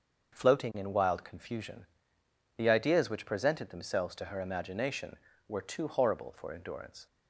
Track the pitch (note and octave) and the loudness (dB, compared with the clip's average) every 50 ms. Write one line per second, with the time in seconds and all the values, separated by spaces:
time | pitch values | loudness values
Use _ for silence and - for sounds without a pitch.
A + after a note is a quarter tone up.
0 | _ _ _ _ _ _ _ - - B2+ C#3 C#3 - A#2 A2 G#2 F#2+ G2 G2 G#2 | _ _ _ _ _ _ _ 4 6 6 6 6 2 -6 -6 -6 -6 0 2 4
1 | F#2+ F#2 F2 F2 - - - F2 - - A#2+ A2+ G#2 - A2 A2+ G2+ _ _ _ | 4 4 2 0 -4 -14 -16 -16 -8 -8 -8 -6 -6 -10 -14 -16 -18 _ _ _
2 | _ _ _ _ _ _ _ _ _ _ _ - A2+ A2+ A2 A2+ G#2+ C#3+ E3+ F3 | _ _ _ _ _ _ _ _ _ _ _ 2 6 6 6 6 6 4 4 4
3 | C3+ G#2 A2 - - - A2 F#2+ A2+ C#3+ D#3+ - A#2+ - - F2 - - - G2 | 4 2 -4 -6 -4 -4 -2 2 2 2 2 0 -8 -10 -10 -12 -8 -2 0 0
4 | F2+ F2 - - F#2+ F#2 G2+ F#2+ F#2 F#2 F#2 F2 F2 - F#2 G#2 B2 C#3 - - | 0 -2 -6 -10 -10 -8 -6 -6 -4 -2 -4 -4 -4 -4 -4 -4 -4 -4 -4 -6
5 | - - - - _ _ _ _ _ - G#2+ G2 - - - - D#3+ D3 - - | -10 -10 -14 -18 _ _ _ _ _ -6 -6 -6 -6 -6 -6 -6 -6 -2 2 2
6 | B2+ A2 F#2+ D2 A#1 B1 - - - - D#2+ F2 F2+ F#2+ D2+ C2+ - - _ - | 4 4 2 0 -6 -14 -14 -12 -10 -10 -10 -10 -8 -8 -8 -8 -10 -14 _ -20
7 | - _ _ _ _ | -20 _ _ _ _